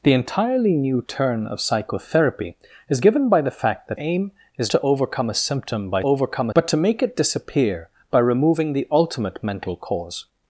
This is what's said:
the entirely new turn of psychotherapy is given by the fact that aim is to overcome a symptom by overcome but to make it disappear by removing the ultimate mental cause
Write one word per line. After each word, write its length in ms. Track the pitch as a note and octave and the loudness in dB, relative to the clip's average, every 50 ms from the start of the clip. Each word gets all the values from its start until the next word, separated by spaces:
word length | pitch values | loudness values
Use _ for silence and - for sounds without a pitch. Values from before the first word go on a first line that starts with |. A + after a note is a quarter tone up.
| - | 4
the 100 | D3 C3 | 4 4
entirely 600 | B2+ B2+ - - F#3+ A3 B3 C4 B3+ A#3 G#3 E3+ | 4 0 -2 -2 -2 0 2 0 2 2 2 2
new 280 | D3 C3+ C3+ C3 B2 A#2+ | 2 2 0 0 -2 -2
turn 420 | - - - C3+ C3 A#2+ A2+ G#2+ | -4 -4 -2 0 0 0 -2 -4
of 160 | G#2 G#2 - | -6 -6 -6
psychotherapy 920 | - - A#2+ A2 G#2 - - F#2+ - - - D#3+ D#3+ C3 - - G#2 F2 - _ - _ - - _ _ | -2 -2 -2 -2 -2 -4 -8 -8 -8 0 2 2 2 2 0 -2 -10 -10 -10 _ -20 _ -20 -20 _ _
is 100 | C#3+ B2 | -2 4
given 300 | B2 G#3 A3 D4 C#4 B3 | 4 4 4 4 2 4
by 120 | G#3 E3 | 4 2
the 100 | C#3 C#3 | 2 0
fact 360 | - - - A2+ G2 - _ | -4 0 -2 -2 -2 -2 _
that 120 | - G#2+ | -10 -8
aim 340 | - D3 D#3+ F3 F#3 G3 G3 _ _ _ _ _ | -6 -4 -2 -2 -2 -2 -4 _ _ _ _ _
is 140 | - A#2+ G#2+ | -6 -4 0
to 100 | - - | 0 0
overcome 480 | - C#3 C#3+ C3+ C3+ - - - A#2+ A2+ | 2 2 2 2 0 -2 -2 -4 -4 -2
a 40 | G#2 | -2
symptom 560 | - - - C#3 C3+ - - A#2+ G#2+ G2+ F#2+ | -4 -4 -4 -4 -4 -4 -4 -6 -4 -4 -2
by 140 | F#2+ - | -2 0
overcome 480 | - C#3 C#3+ C3+ C3+ - - - B2 A2+ G#2+ | 2 2 2 2 0 -2 -2 -4 -4 2 2
but 120 | E3 E3 - | 2 2 2
to 80 | - | 0
make 260 | D#3 E3 G#3 A3+ - C#4 | 0 2 0 0 0 -2
it 140 | A3 - | -4 -2
disappear 720 | - D3 - - - - - - - C3 G#2 F#2 E2 E2 _ _ _ _ _ | -2 -2 -2 -2 -6 -8 -2 0 0 2 2 0 -4 -10 _ _ _ _ _
by 100 | - B2+ | 2 2
removing 540 | A#2+ B2 A#2+ B2+ C#3+ D#3+ E3 D#3 D#3 D#3 C#3 | 4 4 2 4 2 2 2 2 0 -2 -2
the 140 | C#3 C3+ _ | -4 -2 _
ultimate 540 | D3 D3+ E3+ E3 - - G#2+ F#2+ - - - | 2 2 2 0 -2 -4 -4 -4 -4 -6 -6
mental 320 | G#2 G2+ G2 - F#2+ F2 | -6 -6 -6 -6 -8 -8
cause 500 | - - - G2+ F2 E2+ E2+ - - - _ _ _ _ | -8 -6 -6 -6 -6 -6 -10 -12 -14 -14 _ _ _ _